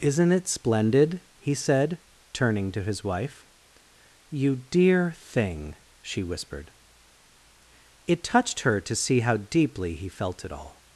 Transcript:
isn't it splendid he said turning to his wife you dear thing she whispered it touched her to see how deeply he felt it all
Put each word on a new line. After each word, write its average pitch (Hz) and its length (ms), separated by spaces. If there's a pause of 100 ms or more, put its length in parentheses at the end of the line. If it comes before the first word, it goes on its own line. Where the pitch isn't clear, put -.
isn't 156 300
it 185 160
splendid 123 720 (160)
he - 160
said 143 460 (340)
turning 104 380
to 98 120
his 101 200
wife 101 420 (840)
you 135 400
dear 180 440
thing 80 600 (260)
she - 220
whispered 78 480 (1400)
it 175 160
touched - 380
her 107 200
to - 140
see 127 240
how 117 180
deeply 101 580
he 90 140
felt 92 340
it 92 80
all 71 300 (140)